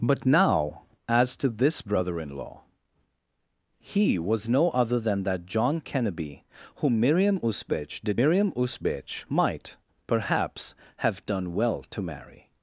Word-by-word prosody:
But 135 +4 +1
now, 130 - +3 0.2
as 120 +2 +3
to 135 - +1
this 130 +8 +2
brother 90 -5 -1
in 70 -4 -8
law. - - -11 1.1
He 205 - +1
was 105 +6 -1
no 140 +8 +4
other 120 -2 +1
than 105 -4 -1
that 95 -2 -2
John 115 - 0
Kenneby 85 - -4 0.3
whom 120 -6 +2
Miriam 185 - +3
Usbech 105 - -2
did 105 +1 0
Miriam 175 - +3
Usbech 125 -1 -3
might, - - -1 0.3
perhaps, - - 0 0.2
have - - -1
done 95 -4 -3
well 115 +4 0
to 105 - -5
marry. 80 -7 -10
115 Hz, 140 wpm, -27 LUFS, 95-135 Hz, 1.1 s, no